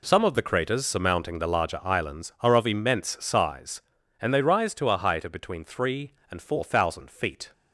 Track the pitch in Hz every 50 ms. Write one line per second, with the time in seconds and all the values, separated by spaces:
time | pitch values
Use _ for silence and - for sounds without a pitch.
0 | - - 180 208 226 202 135 117 - - - 87 80 - 110 131 135 - - 95
1 | 92 92 90 87 80 87 85 82 82 85 85 85 82 78 - - - 92 95 90
2 | 80 73 71 80 87 - _ _ - 120 120 117 110 117 104 107 107 123 131 101
3 | - - - - - - - 110 87 76 69 65 - - - - _ _ _ _
4 | _ _ _ _ - 117 135 139 135 156 185 214 226 208 - - 147 120 101 90
5 | 98 95 85 80 78 87 82 90 - - 95 82 80 - - - 127 127 131 139
6 | 143 135 _ _ _ _ - 87 - - 151 156 160 - - 113 95 85 - 90
7 | - - - - - 98 - _ - - _ _ _ _